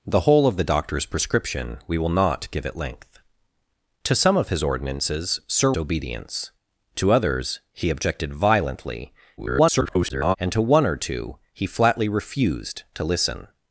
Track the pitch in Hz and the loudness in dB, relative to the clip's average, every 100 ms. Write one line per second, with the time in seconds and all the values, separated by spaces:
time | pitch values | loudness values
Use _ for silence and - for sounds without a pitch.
0 | - 95 113 151 139 92 80 76 - 73 | 0 2 6 6 4 2 0 0 0 -6
1 | - 82 - 117 - 73 60 58 - 82 | -4 -4 0 -2 -2 -8 -8 -10 -4 -2
2 | 82 87 95 67 - - 69 80 76 - | 0 2 2 0 -6 -6 -6 -6 -8 -8
3 | - _ _ _ _ _ _ _ _ _ | -20 _ _ _ _ _ _ _ _ _
4 | - 131 185 190 - 85 73 64 67 67 | -2 2 4 4 0 0 0 -2 -4 -4
5 | - 76 90 - - - 135 127 76 80 | -4 -4 -4 -6 -4 0 2 0 -2 -4
6 | 65 57 50 - - _ _ _ _ - | -4 -10 -10 -12 -12 _ _ _ _ -2
7 | 95 123 95 64 64 - _ - 87 71 | 2 4 2 -2 -4 -10 _ -4 -2 0
8 | 92 - 76 71 101 110 73 62 65 58 | -4 -4 -6 0 2 4 0 -6 -10 -10
9 | 58 _ _ - 53 64 160 - - 92 | -12 _ _ -12 -4 4 4 4 0 0
10 | 82 67 87 95 90 110 113 151 123 73 | 0 0 0 0 0 0 4 4 4 -2
11 | - 62 58 - _ - 95 - 117 113 | -4 -4 -6 -12 _ -6 -6 2 2 4
12 | 107 104 - 139 113 62 53 - - - | 0 -2 -4 0 0 0 -8 -14 -16 -6
13 | 80 87 - 50 - _ _ | -2 0 -2 -6 -14 _ _